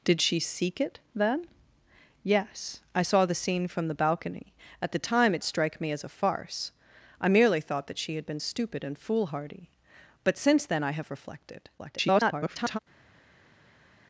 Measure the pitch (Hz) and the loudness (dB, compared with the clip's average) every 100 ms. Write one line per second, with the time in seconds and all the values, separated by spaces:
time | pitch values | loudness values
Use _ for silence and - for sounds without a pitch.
0 | - 170 - 170 - - 180 - 285 - | 4 4 2 0 -2 -2 -4 -2 -4 -4
1 | _ 202 208 285 339 _ _ _ _ - | _ 0 0 0 -6 _ _ _ _ -20
2 | - _ 190 202 202 - - - _ 180 | -20 _ 0 2 0 -10 -12 -14 _ -2
3 | 175 196 185 170 - 180 180 - 165 147 | 2 4 4 0 -2 -2 -2 -2 -4 0
4 | 156 170 - - - _ - - - 170 | 0 0 -4 -10 -14 _ -20 -8 -4 -4
5 | - 233 233 165 - - 156 - 160 147 | 0 2 4 2 -2 0 -2 -2 -6 -4
6 | 160 - 196 - - - - _ _ - | -8 -2 -2 -2 -8 -10 -12 _ _ -20
7 | - - 180 202 233 160 - 143 - - | -20 -2 4 6 6 4 0 -6 -6 -10
8 | - 156 151 151 - - 226 147 139 143 | -6 -6 -6 -8 -6 -4 -4 -4 -8 -10
9 | - 226 185 147 147 185 180 _ _ - | -2 -2 -2 -4 -8 -16 -20 _ _ -20
10 | - _ 185 180 285 302 - 156 143 151 | -20 _ 0 2 4 4 2 -2 -2 -4
11 | 151 143 - 160 - - - _ 139 - | -8 -12 -12 -16 -16 -20 -20 _ -14 -4
12 | 175 196 226 156 147 - 120 220 _ _ | 4 4 4 0 -6 -4 -4 -4 _ _
13 | - _ _ _ _ _ _ _ _ _ | -20 _ _ _ _ _ _ _ _ _